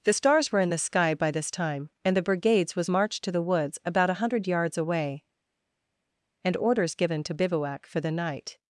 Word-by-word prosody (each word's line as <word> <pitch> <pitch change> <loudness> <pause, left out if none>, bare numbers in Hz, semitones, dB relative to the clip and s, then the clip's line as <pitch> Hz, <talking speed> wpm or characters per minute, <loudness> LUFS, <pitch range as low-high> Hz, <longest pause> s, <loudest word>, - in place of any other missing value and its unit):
The 210 - +5
stars 280 +6 +4
were 200 - +4
in 185 -2 +2
the 170 - -1
sky 165 -1 +2
by 155 0 0
this 155 -1 -3
time, 150 -4 -4
and 190 0 +2
the 190 - +3
brigades 190 0 +2
was 175 0 -2
marched 195 +4 0
to 190 - -3
the 175 -1 0
woods 170 -4 -1
about 180 +1 +3
a - - +1
hundred 230 +1 -1
yards 170 -2 0
away, 155 -4 -2 1.2
and 180 -2 0
orders 215 -8 +1
given 165 -3 -1
to 170 - -6
bivouac 150 -6 -2
for 165 - -4
the 160 - -3
night. 165 -4 -5
175 Hz, 205 wpm, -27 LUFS, 160-190 Hz, 1.2 s, The